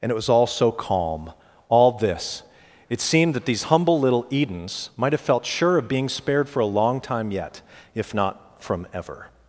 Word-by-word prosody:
And 115 - -3
it - - 0
was 110 +1 -4
all 120 0 +6
so 120 0 +2
calm, 80 -7 -4 0.4
all 120 +2 +7
this; 125 - -4 0.5
it 120 - -4
seemed 165 0 +4
that 125 - -5
these 120 -6 -1
humble 165 0 +3
little 125 -2 +2
Edens 95 -10 -4
might 130 +5 0
have 150 - 0
felt 120 - +1
sure 175 0 +2
of 130 - -1
being 135 0 -1
spared 140 +2 -1
for 145 - -4
a - - +3
long 110 +6 +1
time 115 -5 -5
yet, 95 - -8 0.3
if - - -6
not - - -4
from 90 0 -5
ever. - - -12
120 Hz, 195 wpm, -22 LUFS, 110-140 Hz, 0.5 s, all